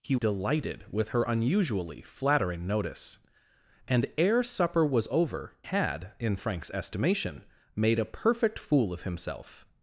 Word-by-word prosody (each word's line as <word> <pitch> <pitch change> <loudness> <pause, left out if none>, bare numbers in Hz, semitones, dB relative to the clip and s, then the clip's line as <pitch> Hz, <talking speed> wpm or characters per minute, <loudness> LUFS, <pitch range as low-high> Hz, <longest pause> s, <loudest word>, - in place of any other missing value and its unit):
He 135 - +1
delighted 115 +5 0
with 110 0 -1
her 120 - +2
unusually 115 - 0
flattering 90 -12 0
notice; 105 +1 -3 0.7
and 125 -3 +2
ere 210 +9 +5
supper 175 -9 +2
was 125 -7 +2
over 165 -1 -1
had, 90 +4 -2
in 110 -5 -1
Frank's 95 -5 -3
estimation, - - -1 0.3
made 110 +2 +3
a 110 - +2
perfect 225 - +1
fool 125 -11 +2
of 90 - -9
himself. 90 -3 -6
115 Hz, 135 wpm, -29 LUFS, 100-155 Hz, 0.7 s, ere